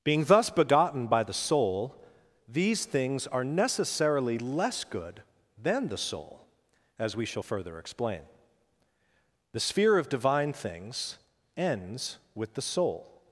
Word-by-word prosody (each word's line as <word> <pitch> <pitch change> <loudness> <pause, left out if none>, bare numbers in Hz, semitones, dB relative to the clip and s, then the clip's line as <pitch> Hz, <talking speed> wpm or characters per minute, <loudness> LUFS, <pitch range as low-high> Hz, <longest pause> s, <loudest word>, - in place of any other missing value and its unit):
Being 150 +1 +3
thus 215 +6 +8
begotten 145 - +4
by 115 0 +4
the 100 -2 -10
Soul, 95 +1 +1 0.5
these 190 - +1
things 135 -1 -1
are 125 0 -2
necessarily 150 - +1
less 125 +4 -1
good - - -10 0.4
than - - 0
the - - -7
Soul, - - -6 0.5
as 110 -2 -3
we 115 -1 -2
shall 110 +3 -5
further 90 -4 -7
explain. 80 - -5 1.3
The 115 - -5
sphere 205 - +5
of 155 -6 -1
divine 140 +2 +1
things 100 -1 -7 0.4
ends 100 +8 -3 0.2
with 110 0 -7
the - - -6
Soul. - - -2
135 Hz, 130 wpm, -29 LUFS, 110-155 Hz, 1.3 s, thus